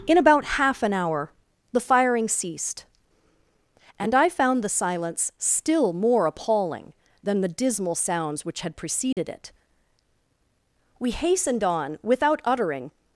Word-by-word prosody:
In 325 +2 +6
about 305 -5 +7
half 270 -4 +1
an 215 -3 +1
hour 160 -6 -2 0.4
the 245 - +3
firing 245 -2 +3
ceased, 180 -6 -3 1.1
and 215 +5 -1
I 295 +6 +6
found 260 -8 +1
the 205 - -3
silence 175 -3 -1
still 315 - +2
more 220 +4 +2
appalling 190 0 -2 0.3
than 205 -1 0
the 190 - 0
dismal 190 -2 -2
sounds 155 -3 -2
which 165 - -8
had 170 -3 -8
preceded 260 - -3
it. - - -14 1.5
We 245 -1 -2
hastened 300 - 0
on 160 -4 -2
without 295 +6 +2
uttering 155 - -2
220 Hz, 130 wpm, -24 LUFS, 170-260 Hz, 1.5 s, about